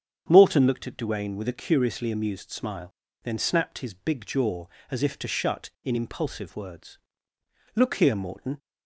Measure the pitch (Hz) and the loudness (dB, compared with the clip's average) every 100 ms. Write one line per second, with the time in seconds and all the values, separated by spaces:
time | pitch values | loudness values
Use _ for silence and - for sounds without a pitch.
0 | _ _ - 180 196 147 131 131 127 - | _ _ 8 10 10 6 4 2 -8 -8
1 | 110 107 104 98 110 - - 151 123 - | -4 -4 -4 -4 -4 -6 0 0 0 -2
2 | 117 107 107 98 - - 113 95 87 _ | -4 -2 -4 -4 -10 -10 -8 -8 -12 _
3 | _ _ - 113 - 175 - - 120 98 | _ _ -8 -6 0 0 -2 -8 -12 -8
4 | - 139 - 139 117 87 85 - _ 123 | -6 -6 -4 -2 -2 -4 -14 -20 _ -4
5 | 139 - - - 160 107 - _ 135 120 | -4 -4 -8 -4 -4 -4 -10 _ -4 -4
6 | 117 - 139 - 95 - 95 85 - - | -4 -6 -6 -6 -12 -10 -12 -14 -20 -20
7 | _ _ _ _ _ _ _ - 254 - | _ _ _ _ _ _ _ 0 0 4
8 | 156 104 95 - 127 147 _ _ | 2 2 -6 -8 -8 -8 _ _